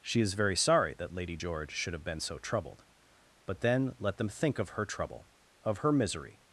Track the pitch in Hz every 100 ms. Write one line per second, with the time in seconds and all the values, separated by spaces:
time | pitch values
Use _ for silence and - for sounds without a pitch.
0 | - 120 104 98 104 90 - 165 85 -
1 | 87 90 87 85 87 78 76 - - 85
2 | 82 80 - 80 - 113 73 - - _
3 | _ - _ _ - 98 117 127 135 -
4 | 101 - 107 - 156 120 98 - 104 -
5 | 78 58 - _ _ _ 110 101 151 143
6 | 101 82 60 - _